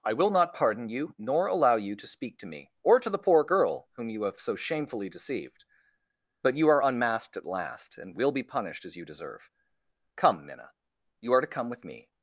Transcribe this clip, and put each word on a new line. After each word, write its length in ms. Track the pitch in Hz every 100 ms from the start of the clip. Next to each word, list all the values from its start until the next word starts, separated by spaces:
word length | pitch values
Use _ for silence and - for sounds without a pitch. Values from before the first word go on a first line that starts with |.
"I 100 | 113
will 180 | 113 196
not 220 | 190 170
pardon 360 | - 113 107 117
you 240 | 120 156 -
nor 300 | 110 151 190
allow 280 | 185 135
you 200 | 117 101
to 120 | 104 -
speak 320 | - 123 -
to 60 |
me 260 | 90 73 71 _
or 180 | - 247
to 100 | 233
the 100 | 196
poor 240 | - 165
girl 440 | 147 185 113 131 -
whom 140 | - 113
you 140 | 110
have 160 | 101 -
so 160 | -
shamefully 540 | 98 - 156 143 113 98
deceived. 560 | 85 - 120 69 _ - _ _ _ _ _ _ _
But 160 | 135 139
you 100 | 156
are 140 | 147
unmasked 540 | 135 123 120 113 -
at 100 | -
last, 520 | 82 92 82 - - -
and 180 | 92
will 160 | 92 135
be 120 | 135
punished 420 | 120 135 98 -
as 100 | 90
you 100 | 85
deserve. 460 | 78 76 78 57 - _ _ _ _ _ _
Come, 300 | - 165 87
Minna. 260 | 71 64 - _ _ _ _ _
You 140 | 117
are 80 | 127
to 60 | 143
come 220 | 139 120
with 140 | 123
me." 280 | 82 60 _ _